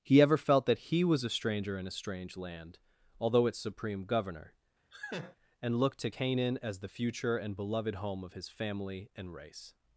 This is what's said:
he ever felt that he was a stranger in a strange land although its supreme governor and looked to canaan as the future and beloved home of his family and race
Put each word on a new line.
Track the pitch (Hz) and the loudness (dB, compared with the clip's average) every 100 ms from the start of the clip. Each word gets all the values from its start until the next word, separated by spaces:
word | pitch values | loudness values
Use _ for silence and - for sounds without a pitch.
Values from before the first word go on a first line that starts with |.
he | - 135 | 8 8
ever | 147 151 | 8 4
felt | - 135 | 6 4
that | 123 113 | 6 0
he | - 165 | 2 2
was | 180 151 | 4 2
a | 120 | 0
stranger | - 117 104 98 95 | -2 -2 -2 -2 -4
in | 92 | -6
a | |
strange | - - 92 92 | -8 -8 -8 -8
land | 95 90 85 80 - _ _ _ - | -8 -10 -10 -14 -18 _ _ _ -4
although | 117 120 120 | 4 6 4
its | - | 0
supreme | 110 - 110 98 | -8 -4 -4 -4
governor | 95 117 95 80 85 _ _ _ _ - 831 302 185 - _ _ | 0 0 0 -8 -14 _ _ _ _ -16 -10 -10 -10 -18 _ _
and | 120 120 | -2 2
looked | 131 - | 0 0
to | 117 | -6
canaan | - 131 127 123 127 | -2 -2 0 0 -2
as | 117 95 | -6 -8
the | 98 | -10
future | - 120 117 120 117 | -4 -4 -2 -2 -2
and | 104 | -4
beloved | 98 101 110 110 | -6 -2 -2 -2
home | 98 101 95 | -4 -6 -6
of | 90 | -8
his | 95 - | -10 -14
family | - 107 101 98 95 113 | -6 -4 -4 -6 -8 -10
and | - 92 | -12 -12
race | 78 76 - - _ _ | -12 -14 -16 -18 _ _